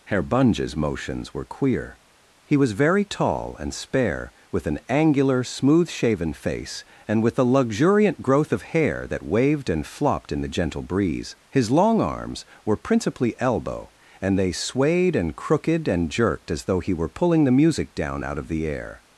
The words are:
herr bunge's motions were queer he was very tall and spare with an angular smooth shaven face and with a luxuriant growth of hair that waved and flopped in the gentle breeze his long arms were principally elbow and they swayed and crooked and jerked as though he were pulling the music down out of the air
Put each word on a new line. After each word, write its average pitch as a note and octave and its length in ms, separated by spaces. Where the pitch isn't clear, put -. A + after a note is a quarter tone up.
herr G2+ 160
bunge's D2+ 540
motions C#2 580
were C#2 120
queer E2 540
he D3+ 120
was C3+ 160
very E3 320
tall B1+ 540
and D2 140
spare D#2 600
with G2 160
an D2+ 120
angular C3+ 540
smooth D#3 460
shaven E2+ 440
face C2 500
and G#2+ 160
with A#2 160
a C3 60
luxuriant C#3 760
growth C3+ 300
of A2 120
hair D#2+ 440
that C#2 160
waved B2+ 460
and D#2 180
flopped - 460
in D2 100
the C#2+ 60
gentle D2+ 340
breeze D2 540
his B2 180
long F#3+ 320
arms B1 420
were G#2+ 120
principally F#3+ 640
elbow C2+ 520
and F#2+ 200
they F#2 120
swayed E3 640
and E2+ 200
crooked D#3+ 520
and F2 220
jerked F#2+ 400
as D2 140
though F#2+ 160
he F#2 140
were D#2+ 160
pulling E3+ 340
the C3 80
music C3+ 420
down C#2+ 300
out C#2+ 160
of D2 80
the D#2+ 180
air A#1 380